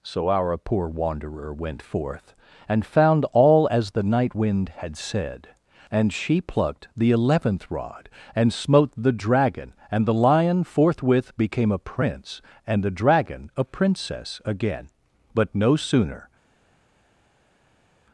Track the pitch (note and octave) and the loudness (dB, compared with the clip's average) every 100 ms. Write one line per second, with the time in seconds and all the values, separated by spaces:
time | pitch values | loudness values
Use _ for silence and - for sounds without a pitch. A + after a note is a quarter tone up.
0 | - F#2+ E2+ G2 F2+ E2+ - G#2+ E2+ D#2+ | -8 -4 0 0 0 -4 -2 -2 -2 -4
1 | D#2+ D2+ D2+ D2+ D2+ D2 D#2+ D2 - F2+ | -4 -4 -10 -12 -12 -8 -8 -10 -8 -6
2 | C#2 - _ _ _ - - A2 G2+ D#3 | -6 -10 _ _ _ -20 -2 -2 2 4
3 | D#3 D#3+ - A#2 C#3+ D#3 D#3 A2+ G#2 A2+ | 4 4 2 4 6 6 4 0 -2 -4
4 | G2+ A#2 B2 G#2 A2 G2 F#2 - F2 D2+ | 0 0 -2 -2 0 0 -2 -8 -12 -12
5 | - A2 D2+ C2 - _ _ _ - A2 | -6 -6 -6 -10 -20 _ _ _ -6 0
6 | A2 - - E3 - - D#2 D2 - - | 0 -2 -2 -2 0 -2 -2 -4 -16 -2
7 | A#2 A#2 A#2+ D#3+ A#2+ F#2+ - D#2 - - | 2 2 2 0 0 -4 -4 -10 -8 -16
8 | - - - - A#2 - - C#3+ D3 - | -20 -20 -8 0 0 0 2 4 4 0
9 | B2 A2+ G#2 B2 B2 F2+ C2 _ - G#2+ | -2 0 0 2 2 -2 -16 _ -4 0
10 | A2+ A2+ B2 D#3 E3+ F3+ E3+ - D#3+ D#3+ | 2 4 4 4 2 0 -2 2 2 2
11 | B2+ B2+ - - A2 - A2 G2 - - | 2 2 0 -4 -2 0 0 0 -4 -4
12 | A#2 C#2+ - - - - - G#2 G2 F2+ | -4 -4 -14 -18 -20 -18 -2 0 0 0
13 | A#2 D#3+ - C2+ D2 - C3 - F#3+ F#3 | 2 2 0 -12 -10 -6 -6 -2 0 0
14 | - - - - - G2 A2 C2 C2+ _ | -6 -10 -10 -10 -8 -4 -4 -6 -12 _
15 | _ _ _ - G#2+ G2+ G#2+ D3+ - C3+ | _ _ _ -2 -2 2 2 2 2 0
16 | E2 - - _ _ _ _ _ _ _ | 0 -6 -18 _ _ _ _ _ _ _
17 | _ _ _ _ _ _ _ _ _ _ | _ _ _ _ _ _ _ _ _ _
18 | _ | _